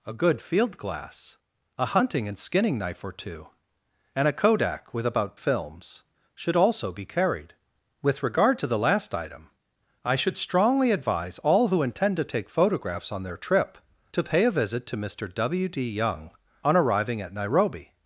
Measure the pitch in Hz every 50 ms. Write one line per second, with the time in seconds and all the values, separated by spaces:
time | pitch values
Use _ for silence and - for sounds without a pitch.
0 | _ 117 110 - 165 175 151 - - - 165 190 233 220 - - - 98 82 76
1 | - - - - - - - _ _ _ _ _ _ _ _ - 127 120 - 196
2 | 247 247 - 135 107 104 104 - - - - 185 226 220 143 110 98 90 87 -
3 | - 95 90 - - 101 85 78 78 - _ _ _ _ _ _ _ _ _ _
4 | _ _ _ 135 143 151 143 - - 220 226 170 120 90 73 - _ - - 117
5 | 113 120 117 117 104 101 _ - - 143 131 87 78 76 78 82 - - - -
6 | _ _ _ _ _ _ _ - - 170 165 175 180 226 220 - - 95 87 104
7 | 98 - - 170 190 175 117 82 78 - - _ _ _ _ _ _ _ _ _
8 | - 143 135 - - 120 113 160 196 247 262 - - 120 120 104 110 135 180 214
9 | - - - 85 82 78 - - 80 - _ _ _ _ _ _ _ _ _ _
10 | _ 123 131 135 - 190 - - - - - 180 202 233 262 277 262 247 214 156
11 | 131 117 98 85 87 90 - - - 147 170 214 247 208 190 175 143 123 - -
12 | 196 208 196 165 143 - - 117 101 - - 160 175 - 196 147 - 95 87 87
13 | - - 107 95 95 92 87 - - - 185 190 - - - - _ _ _ _
14 | _ _ - - 160 - - 170 214 247 190 151 113 101 117 117 - - - 107
15 | 104 101 - - 110 95 - - 110 127 165 185 185 180 185 143 127 117 104 101
16 | 113 113 87 76 78 80 _ _ _ _ _ _ - 143 160 180 156 120 101 101
17 | 107 120 120 107 95 87 95 104 101 101 127 170 208 185 110 82 - _ _ _
18 | _